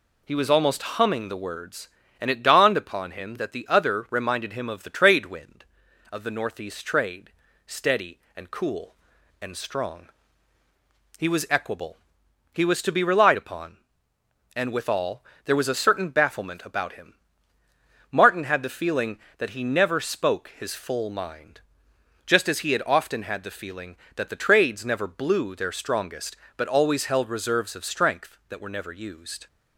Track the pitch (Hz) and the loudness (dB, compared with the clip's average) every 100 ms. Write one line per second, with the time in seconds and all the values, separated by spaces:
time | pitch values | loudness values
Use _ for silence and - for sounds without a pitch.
0 | _ _ - 143 131 151 151 - - - | _ _ -4 -2 4 4 4 0 -6 2
1 | 226 135 104 95 92 85 87 - - _ | 2 2 -4 -6 -6 -8 -12 -16 -18 _
2 | _ _ 120 120 131 160 208 180 - 101 | _ _ -4 2 6 8 8 4 -2 -8
3 | 92 92 98 117 - 123 - 180 143 104 | -8 -8 -10 -8 -8 -8 2 2 2 -2
4 | 117 120 120 123 113 113 120 104 - - | -2 -2 0 -2 -4 -8 -8 -10 -12 4
5 | 196 175 101 87 - _ - _ _ _ | 6 6 0 -14 -14 _ -20 _ _ _
6 | _ 104 110 110 113 - 104 - - 156 | _ -8 -6 -4 -4 -6 -12 -12 -2 0
7 | 107 90 - _ _ _ - - 143 127 | 0 -8 -20 _ _ _ -16 -4 0 0
8 | 87 - _ - 90 - 165 95 - _ | -4 -16 _ -18 -14 -4 -4 -4 -10 _
9 | _ _ _ _ 98 90 - 139 104 85 | _ _ _ _ -12 -12 -6 -4 -4 -8
10 | 90 _ _ _ _ _ _ _ _ _ | -20 _ _ _ _ _ _ _ _ _
11 | _ - 165 165 139 143 - 92 80 - | _ -4 -2 0 0 -2 -2 -8 -8 -12
12 | _ _ _ _ _ - 175 170 - 175 | _ _ _ _ _ -2 0 2 0 0
13 | 180 190 202 135 - 87 82 85 _ _ | 2 6 6 6 -2 -12 -12 -18 _ _
14 | _ _ _ _ _ 120 123 120 120 101 | _ _ _ _ _ -6 -2 -2 0 0
15 | 90 113 - _ - 143 131 127 - 202 | 0 -8 -16 _ 0 2 2 2 4 2
16 | 185 147 143 - 95 90 - 101 87 - | 2 2 2 0 -10 -10 -6 -6 -6 -10
17 | 82 _ _ _ _ _ _ _ _ _ | -20 _ _ _ _ _ _ _ _ _
18 | _ 143 220 180 139 147 131 - 170 147 | _ 6 6 6 -2 -2 -2 -4 0 0
19 | 113 104 - _ 113 123 127 143 190 165 | -2 -6 -16 _ -8 -4 -2 2 2 2
20 | - - 156 101 - - 101 - - 123 | -4 0 0 0 -4 -12 -10 -10 -4 -4
21 | 107 98 87 78 76 - _ _ _ _ | -4 -6 -8 -12 -20 -20 _ _ _ _
22 | _ _ - 175 175 147 156 120 - 147 | _ _ 2 2 2 -2 0 -2 2 2
23 | - 120 107 101 95 - 98 92 90 87 | 2 -8 -6 -8 -8 -12 -12 -12 -14 -18
24 | - - 104 - - 214 151 101 117 113 | -14 -10 -8 -4 4 6 4 -2 -4 -2
25 | 98 85 139 196 107 92 92 - - 117 | -4 -6 -2 0 -2 -4 -6 -4 -2 -2
26 | 90 78 - - - - 123 135 151 139 | -2 -10 -12 -14 -20 -6 0 4 4 2
27 | - 135 113 113 120 117 113 92 - - | 0 0 0 -4 0 -2 -2 -10 -10 0
28 | 170 87 - _ _ 95 98 101 87 85 | 0 0 -16 _ _ -12 -8 -8 -8 -10
29 | 107 82 85 - - _ _ | -12 -12 -14 -14 -16 _ _